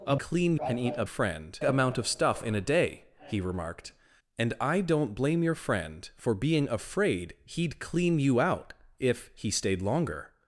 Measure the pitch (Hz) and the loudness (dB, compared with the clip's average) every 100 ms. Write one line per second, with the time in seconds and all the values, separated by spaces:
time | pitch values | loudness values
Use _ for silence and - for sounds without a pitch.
0 | - 139 - 170 175 160 - 120 120 120 | 2 0 2 2 2 2 0 0 0 -2
1 | 101 - 107 80 78 - 139 135 131 123 | -4 0 -2 -2 -10 -2 0 2 2 0
2 | 113 - 156 107 117 107 95 160 120 - | -4 0 0 0 -2 -2 2 2 2 -2
3 | - _ - 104 92 90 82 87 - _ | -20 _ -6 -2 -2 -4 -6 -10 -16 _
4 | _ _ _ - 117 - 127 180 180 151 | _ _ _ -4 -2 0 0 0 2 2
5 | 139 104 139 170 165 160 - 107 78 78 | 0 0 0 2 2 0 0 -2 -2 -12
6 | - - - 98 147 160 143 110 - - | -16 -4 -2 0 2 2 2 -2 -4 0
7 | 202 92 87 - - - 170 - - 165 | 0 0 -6 -14 -10 -4 -4 -4 -4 0
8 | 175 160 139 120 170 120 - - - _ | 2 4 4 4 4 0 -6 -20 -20 _
9 | 127 117 - - 110 - 101 92 95 147 | 0 0 -6 -6 -2 0 0 0 2 0
10 | 151 76 - _ | 0 -4 -12 _